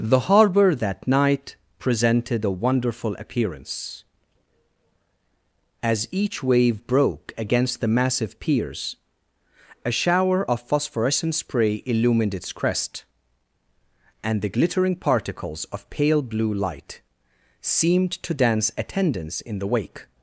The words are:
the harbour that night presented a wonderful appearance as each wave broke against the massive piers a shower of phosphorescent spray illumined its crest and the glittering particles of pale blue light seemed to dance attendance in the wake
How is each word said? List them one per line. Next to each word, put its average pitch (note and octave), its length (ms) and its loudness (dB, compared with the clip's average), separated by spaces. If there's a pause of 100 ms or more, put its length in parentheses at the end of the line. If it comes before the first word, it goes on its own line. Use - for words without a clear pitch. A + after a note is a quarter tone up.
the B2 180 4
harbour G3 520 4
that G#2+ 340 -4
night C#3 500 2 (200)
presented A#2 680 2
a G#2+ 60 2
wonderful A#2 680 0
appearance - 840 -6 (1800)
as A2+ 280 0
each G3 300 -4
wave B2 460 2
broke B2 500 0
against A#2+ 440 0
the A#2 60 0
massive B2 520 0
piers G2 560 -4 (920)
a B2 60 -2
shower F#3 600 0
of A#2+ 120 0
phosphorescent D3 760 -2
spray G#2+ 500 0
illumined A2+ 480 2
its F2+ 200 -8
crest - 500 -4 (1200)
and A2 180 -2
the G2+ 80 -2
glittering F3+ 460 0
particles G2+ 680 -2
of - 240 -12
pale D3+ 340 0
blue A2 300 -2
light F#2 480 -6 (600)
seemed F3+ 520 0 (100)
to - 100 -6
dance A#2 440 2
attendance A2+ 640 -2
in G#2 180 -8
the G2 80 -4
wake A2 380 -4 (180)